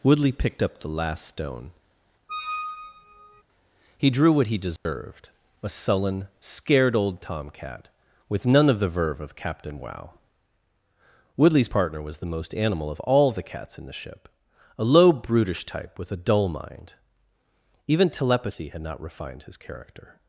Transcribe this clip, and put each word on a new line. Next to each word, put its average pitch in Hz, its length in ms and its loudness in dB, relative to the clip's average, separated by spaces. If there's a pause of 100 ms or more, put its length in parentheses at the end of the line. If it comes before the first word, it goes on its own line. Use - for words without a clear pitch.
Woodley 143 280 4
picked - 320 -2
up - 160 -4
the - 100 -10
last 80 380 -4
stone. 67 440 -8 (2250)
He 139 140 0
drew 143 200 4
what 143 160 2
he 110 120 -4
deserved 80 720 -8 (360)
a 104 40 -6
sullen, 98 580 -2 (140)
scared 131 520 2
old 101 280 -2
tomcat 73 680 -12 (400)
with 101 180 -4
none 143 240 8
of 107 120 2
the 95 80 2
verve 80 320 -2
of 73 160 -12
Captain 76 420 -8
Wow. 50 360 -14 (1200)
Woodley's 147 320 6
Partner 78 340 -2
was 76 180 -10
the 85 140 -6
most 80 220 -6
animal 87 360 -2
of 76 100 -8
all 139 300 4
the 98 120 -6
cats - 360 -14
in 73 60 -14
the 67 80 -14
ship, - 380 -16 (480)
a 113 60 -2
low, 170 280 8
brutish 113 540 0
type - 320 -10
with 90 140 -10
a 98 40 -4
dull 101 320 2
mind. 80 460 -10 (920)
Even 170 220 4
telepathy 120 640 -2
had 80 120 -10
not 78 200 -8
refined 71 400 -12
his - 160 -18
character. - 580 -18 (120)